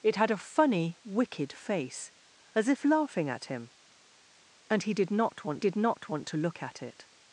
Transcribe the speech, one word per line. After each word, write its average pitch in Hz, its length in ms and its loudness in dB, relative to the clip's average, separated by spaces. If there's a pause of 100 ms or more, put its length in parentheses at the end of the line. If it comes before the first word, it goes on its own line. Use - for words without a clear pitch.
It 175 140 4
had 214 160 4
a 208 60 0
funny, 180 680 2
wicked 202 480 -2
face, - 580 -6 (440)
as 220 120 2
if 269 160 2
laughing 285 460 2
at 117 160 -6
him, 120 240 -8 (960)
and 220 140 2
he 208 140 -2
did 190 160 0
not 214 340 -2
want 147 160 -4
did 196 160 0
not 220 340 -2
want 151 160 -6
to 160 120 -4
look 165 260 -4
at - 180 -12
it. - 260 -14 (240)